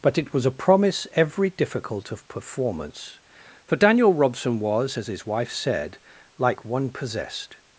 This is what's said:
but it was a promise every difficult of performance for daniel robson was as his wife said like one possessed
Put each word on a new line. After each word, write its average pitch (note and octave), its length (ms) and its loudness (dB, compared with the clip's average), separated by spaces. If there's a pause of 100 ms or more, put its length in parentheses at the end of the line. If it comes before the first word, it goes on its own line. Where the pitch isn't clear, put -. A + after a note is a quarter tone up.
but C#3 160 4
it D#3 160 -4
was C3 120 0
a C3 60 4
promise F#3+ 600 2
every E3 360 0
difficult - 600 -6
of - 160 -12
performance F#2+ 920 -8 (460)
for - 100 0
daniel G#3 380 6
robson B2+ 460 2
was G#2+ 380 0
as A2+ 100 -6
his F#2+ 200 -8
wife A2+ 260 -4
said F2+ 460 -4 (400)
like B2 260 0
one B2+ 260 -4
possessed - 680 -10 (200)